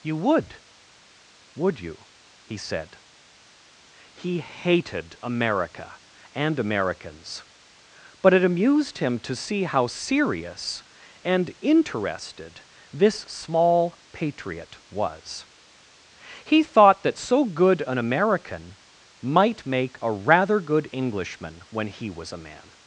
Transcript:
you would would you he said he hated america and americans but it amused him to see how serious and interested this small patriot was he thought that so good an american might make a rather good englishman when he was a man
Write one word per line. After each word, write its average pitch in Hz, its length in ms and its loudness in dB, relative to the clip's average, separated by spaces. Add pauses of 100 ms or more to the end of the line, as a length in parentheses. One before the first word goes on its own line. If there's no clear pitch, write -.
you 156 140 -4
would 247 400 0 (960)
would 151 260 -2
you 82 260 -12 (380)
he 110 140 -10
said 82 400 -8 (1120)
he 175 280 -4
hated 139 840 -2
america 113 800 -2 (340)
and 147 260 -2
americans 95 880 -4 (760)
but 185 120 6
it 185 100 6
amused 226 540 2
him 123 220 -2
to 131 160 -6
see 202 280 -4
how 135 240 0
serious 117 960 -4 (400)
and 185 280 0 (100)
interested 104 1000 -2 (300)
this 190 360 2
small 170 680 0 (160)
patriot 87 680 -8 (100)
was 85 580 -6 (1000)
he 311 180 4
thought 202 400 6
that 131 140 0
so 277 260 2
good 180 420 4
an 127 120 -2
american 117 800 -2 (460)
might 185 440 2
make 131 340 -2
a 117 120 0
rather 175 480 4
good 151 320 0
englishman 92 800 -6
when 107 180 -4
he 107 200 -10
was 82 240 -10
a 90 60 -10
man 78 340 -18 (140)